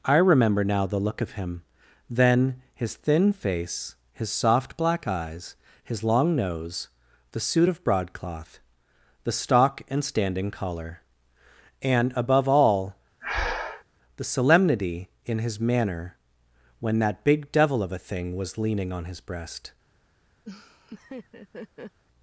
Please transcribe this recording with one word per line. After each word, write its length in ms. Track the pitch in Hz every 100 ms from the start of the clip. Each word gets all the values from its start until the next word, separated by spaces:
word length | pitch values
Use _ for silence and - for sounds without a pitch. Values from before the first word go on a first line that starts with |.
I 100 | -
remember 480 | 151 185 143 113 101
now 240 | 101 101 98
the 120 | 101
look 220 | 101 -
of 120 | 110
him, 280 | - 90 87 _ _ _ _ _
then 460 | 120 127 123 131 127 _
his 220 | _ 113
thin 380 | - - 156 202
face, 600 | 196 104 87 85 - - _ _
his 180 | - 110
soft 440 | - 117 123 127
black 320 | - 165 170 -
eyes, 480 | 90 82 85 - - _ _
his 200 | - 110
long 320 | 110 117 160
nose, 540 | 156 92 85 82 90 - _ _ _ _
the 60 | 123
suit 300 | - 165 175
of 160 | 170
broadcloth, 760 | - 98 90 - 90 80 80 - _ _ _ _ _ _
the 80 | -
stock 500 | - - 123 135 - -
and 120 | 139
standing 500 | 143 - 98 92 101
collar 500 | - 92 85 82 82 _ _ _ _ _ _ _ _
and, 300 | 135 127 123
above 320 | 127 117 135 131
all, 480 | 139 127 98 95 - _ _ - - - - - - _ _ _
the 80 | -
solemnity 880 | 123 - 127 170 185 113 92 85 95 _
in 140 | - 110
his 200 | 113 104
manner 580 | 113 123 107 85 87 _ _ _ _ _ _ _
when 220 | 113 110
that 240 | 110 98
big 260 | 147 151 143
devil 320 | 156 151 131
of 80 | 95
a 80 | 92
thing 380 | - 92 90 90
was 220 | 95 -
leaning 340 | 110 104 92
on 140 | 90 85
his 140 | 85
breast. 520 | - 87 82 - - _ _ _ _ _ _ _ 226 196 - _ _ 226 _ 262 - - 202 185 220 - 208 _ _ _